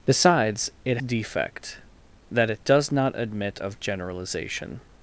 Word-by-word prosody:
Besides, 135 -6 +5
it 125 -2 0
defect, 120 -4 -4 0.5
that 115 -1 +3
it 110 0 -3
does 145 +1 +5
not 135 -2 +2
admit 105 -3 -4
of 100 +2 -8
generalization. 90 -2 -5
115 Hz, 120 wpm, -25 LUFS, 100-135 Hz, 0.5 s, Besides